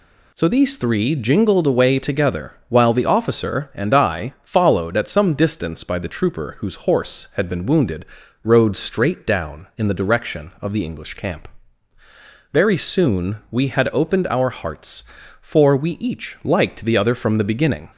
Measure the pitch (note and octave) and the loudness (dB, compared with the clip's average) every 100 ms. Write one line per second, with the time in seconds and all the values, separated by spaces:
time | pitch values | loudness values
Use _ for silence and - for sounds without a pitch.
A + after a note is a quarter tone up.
0 | _ _ _ - E3+ B3 C#4 - A#2+ A2 | _ _ _ -2 0 2 2 0 -2 0
1 | A#2 D#3 A2 E3 A3 F#3+ D#3 B2 B2+ C3+ | 0 -2 2 4 4 4 2 4 2 2
2 | - C3+ C#3+ D#2+ C2+ - _ A#2+ A#2 A#2 | -2 0 0 0 -10 -18 _ 4 4 4
3 | A2 G3+ A#3 - F2+ - D3+ - G2+ C3+ | 2 0 0 -4 -4 -6 -6 -6 0 2
4 | G2+ E2 A2+ - - F#3 F3 G2+ E2 G2 | 2 -2 -8 -12 -2 2 4 2 0 -2
5 | G#2 G3+ G3+ C#3+ D#3 - F2 D#2+ - F2+ | 0 0 0 2 0 0 -8 -8 -6 -6
6 | F2 - F3+ D#2+ C#2+ - G2+ - - C#3 | -6 -4 -4 -2 -10 -8 -8 -4 0 0
7 | - - - - F2+ F2+ F#2+ D#3+ G2 D#2+ | -2 -8 -8 -6 -4 -4 0 2 2 -4
8 | - - - _ A2 A#2 A2 - - - | -12 -20 -20 _ 4 4 4 0 -8 -2
9 | C3+ - - G2 D#2 D2 E2+ - G#2 F#2+ | -2 -2 -2 -2 -4 -12 -18 -4 -2 -2
10 | G2 A#2+ - D#2+ D2+ - G2+ G#2 E2 D2+ | 0 -2 -2 -12 -14 -10 -6 -4 -6 -8
11 | D2 - G2+ D2+ - - - _ _ _ | -14 -10 -8 -8 -14 -20 -20 _ _ _
12 | _ - - - _ D3 G#3 F3 - - | _ -20 -20 -20 _ 2 2 2 0 2
13 | D#3+ F#2 F2+ G#2+ _ A2+ C3+ - B2+ B2 | 2 2 -2 -6 _ -2 0 0 0 0
14 | D#3+ F#3+ F3+ B2 B2+ - E2+ D2+ - - | 0 0 0 -2 -2 -4 -10 -8 -10 -10
15 | - - - - - D#3 C#3+ C#3 D#3+ - | -12 -20 -20 -20 -2 4 4 4 0 -4
16 | B3 - - - A#2 F#3 A2+ - G#2 A2 | -6 -6 -10 -10 -2 0 0 -2 0 2
17 | G#2+ B2 A2 G#2+ G2+ A2+ D#3 D#2+ D#2+ | 2 0 0 0 0 0 0 -2 -8